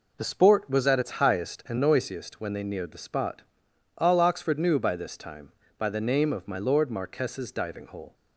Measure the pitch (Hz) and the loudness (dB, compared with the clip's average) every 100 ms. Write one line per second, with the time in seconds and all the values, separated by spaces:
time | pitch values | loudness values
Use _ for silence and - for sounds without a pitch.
0 | _ _ 113 - 190 202 - 135 127 131 | _ _ -8 6 6 6 4 0 2 2
1 | 123 - 139 95 85 - - 120 143 147 | 0 2 2 4 -2 -10 -6 0 4 2
2 | - 90 - - 107 101 101 98 87 - | 0 -10 -12 -10 -6 -4 -4 -4 -6 -10
3 | - 143 113 - _ _ _ _ _ - | -8 -4 -4 -8 _ _ _ _ _ 0
4 | 170 180 175 - - 147 175 143 104 90 | 2 4 2 0 -4 0 2 2 0 -2
5 | 85 - - 76 71 _ _ _ 107 107 | -8 -10 -14 -14 -18 _ _ _ -4 -2
6 | 113 139 151 107 95 95 107 147 143 104 | 0 0 0 -2 -6 -4 0 0 0 -4
7 | 95 - 127 - 120 - 85 76 71 87 | -8 -6 -8 -6 -8 -6 -6 -8 -14 -14
8 | 76 _ _ | -16 _ _